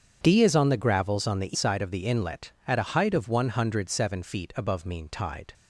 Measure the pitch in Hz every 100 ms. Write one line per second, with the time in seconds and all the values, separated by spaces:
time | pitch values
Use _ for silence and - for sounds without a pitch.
0 | _ _ 160 208 220 151 139 123 120 95
1 | 95 104 110 98 95 - 120 98 95 95
2 | 98 120 87 76 - _ - 120 104 160
3 | 208 180 107 117 131 120 117 107 92 -
4 | 107 95 - 104 87 - 104 92 87 85
5 | 78 - - 156 - -